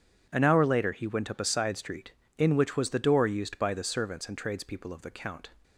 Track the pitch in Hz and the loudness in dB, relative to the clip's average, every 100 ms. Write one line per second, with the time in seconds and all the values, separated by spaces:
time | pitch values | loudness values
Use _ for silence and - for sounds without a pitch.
0 | _ _ _ 131 143 160 143 123 104 - | _ _ _ 2 4 6 6 4 0 -2
1 | 110 110 107 107 104 - 110 98 - 90 | -4 -4 -4 -4 -2 0 -2 -4 -8 -12
2 | - _ _ - 156 143 139 - 123 127 | -14 _ _ 0 4 4 2 0 -2 0
3 | 143 143 113 101 101 - 101 95 90 - | 4 4 4 0 -4 -2 -2 -2 -4 -4
4 | 107 85 - 101 110 101 - 98 92 85 | -4 -6 -10 -8 -6 -8 -8 -12 -10 -12
5 | 87 - 107 82 - _ _ | -14 -10 -12 -12 -18 _ _